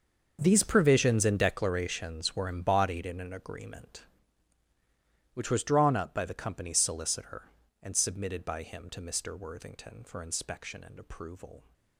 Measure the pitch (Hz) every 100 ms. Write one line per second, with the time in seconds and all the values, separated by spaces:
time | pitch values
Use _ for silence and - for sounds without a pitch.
0 | _ _ _ - 156 208 - 214 147 135
1 | 131 113 104 101 98 - 101 90 87 -
2 | 82 80 - - 92 90 87 98 95 85
3 | 90 87 90 92 - - 104 104 - -
4 | - _ _ _ _ _ _ _ _ _
5 | _ _ _ - 117 120 - 147 147 120
6 | 82 - 92 95 110 87 87 80 - 82
7 | 80 - - - - _ _ _ 101 98
8 | - 98 98 90 87 80 82 87 90 -
9 | 85 - 87 87 80 80 - - - 104
10 | 120 98 82 - - 85 - 98 90 92
11 | 98 - 82 92 - - _ _ _